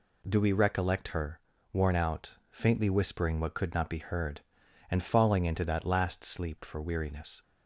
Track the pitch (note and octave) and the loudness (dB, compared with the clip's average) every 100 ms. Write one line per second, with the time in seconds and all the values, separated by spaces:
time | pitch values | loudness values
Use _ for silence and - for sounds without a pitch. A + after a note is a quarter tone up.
0 | _ _ - G#2 G#2 G2 G2+ - F#2 F#2 | _ _ 0 2 4 4 4 4 0 0
1 | - E2 D2 D#2 _ _ _ F#2+ F#2+ F2 | -2 -4 -4 -8 _ _ _ 0 2 2
2 | E2 D#2 - - _ - A2+ A2 G#2+ F#2+ | 0 -2 -10 -20 _ 0 2 2 2 2
3 | F#2+ - E2 D#2+ D#2+ - F2 E2+ D#2+ D#2+ | 0 0 -2 0 -2 -4 -4 -2 -4 -6
4 | - F2 D#2 D2 _ _ _ _ - F#2 | -4 -4 -4 -8 _ _ _ _ -4 -4
5 | - A#2 A2 G2 E2+ D#2+ E2 D#2+ F2+ F#2 | 2 4 4 4 0 0 -2 -2 0 0
6 | F2+ - - - E2+ D2+ - D2+ D#2+ E2 | 0 -4 -4 -4 -4 -8 -10 -8 -4 -4
7 | D#2 D2 - - _ _ | -4 -8 -8 -10 _ _